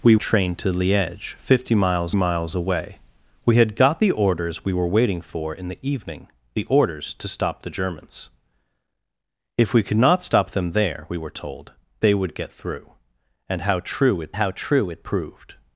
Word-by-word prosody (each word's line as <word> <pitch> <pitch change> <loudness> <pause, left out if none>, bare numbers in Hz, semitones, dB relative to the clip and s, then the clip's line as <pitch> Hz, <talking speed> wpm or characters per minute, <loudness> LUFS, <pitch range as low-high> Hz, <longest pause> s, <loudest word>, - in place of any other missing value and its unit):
We 115 -2 +9
train 100 -4 +2
to 95 - -1
Liège, 90 0 0
fifty 125 -3 +2
miles 90 -3 +1
miles 90 -3 0
away. 90 0 -3 0.4
We 120 0 +4
had 110 -3 +5
got 135 +5 +4
the 215 -3 +4
orders 85 - -1
we 95 - -1
were 90 -1 0
waiting 100 0 +2
for 80 -2 -7
in 90 -1 -9
the 90 - -8
evening 135 -6 -6 0.3
the - - -2
orders 75 -3 +1
to - - -5
stop - - -2
the - - -8
Germans. 95 -4 -6 1.3
If 120 +1 +3
we 120 - +6
could 105 +1 -2
not 175 +10 +5
stop - - +3
them 90 -3 -2
there, 85 -6 -1
we 85 - -4
were 80 -2 -8
told, - - -9 0.3
they 105 -2 +5
would 95 -4 -2
get - - -7
through. - - -9 0.6
And 90 -2 -3
how 100 -2 +1
true 110 0 +1
it 80 - -10
how 105 -3 0
true 110 0 0
it 85 - -12
proved! - - -6
95 Hz, 185 wpm, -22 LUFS, 85-110 Hz, 1.3 s, We